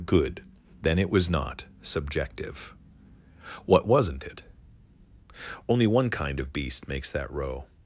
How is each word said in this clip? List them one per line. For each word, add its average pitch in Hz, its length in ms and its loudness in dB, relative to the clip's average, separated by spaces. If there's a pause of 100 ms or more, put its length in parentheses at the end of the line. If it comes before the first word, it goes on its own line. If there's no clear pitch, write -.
"Good; 73 380 2 (380)
then 80 180 4
it 95 100 2
was 92 200 4
not - 360 -2 (160)
subjective. - 920 -6 (880)
What 92 220 6
wasn't 101 360 4
it?" - 200 -14 (1200)
"Only 120 200 4
one 120 220 4
kind 71 300 -4
of 65 140 -6
beast 67 340 -6
makes 69 240 -6
that 69 200 -6
row. 67 340 -6 (200)